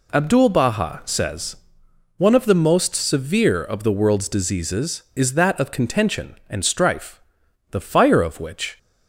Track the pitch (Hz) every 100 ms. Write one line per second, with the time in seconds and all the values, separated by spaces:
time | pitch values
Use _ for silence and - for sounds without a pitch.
0 | _ 143 151 247 254 180 127 110 80 73
1 | - - 80 76 - - _ _ _ _
2 | _ _ 190 247 233 180 156 175 - -
3 | - 143 131 214 202 90 78 104 110 101
4 | 107 104 98 104 92 95 80 92 165 -
5 | _ - 127 139 185 - 139 - 120 -
6 | 214 - - - _ 101 - - 175 76
7 | - - _ _ _ _ _ 98 - 170
8 | 269 170 85 - 80 78 - - _ _